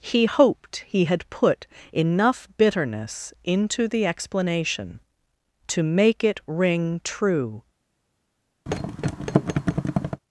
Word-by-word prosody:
He 235 Hz, -2 st, +3 dB
hoped 260 Hz, +3 st, +3 dB
he 185 Hz, -4 st, +2 dB
had 175 Hz, 0 st, -1 dB
put -, -, +1 dB, 0.2 s
enough 185 Hz, +10 st, +2 dB
bitterness 145 Hz, -, 0 dB
into 210 Hz, +6 st, +1 dB
the 225 Hz, -1 st, 0 dB
explanation 170 Hz, -, -2 dB, 0.7 s
to 170 Hz, -, 0 dB
make 200 Hz, +9 st, +4 dB
it 215 Hz, -3 st, +1 dB
ring 170 Hz, +1 st, 0 dB
true. 135 Hz, -, -2 dB
180 Hz, 85 wpm, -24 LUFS, 160-215 Hz, 0.7 s, make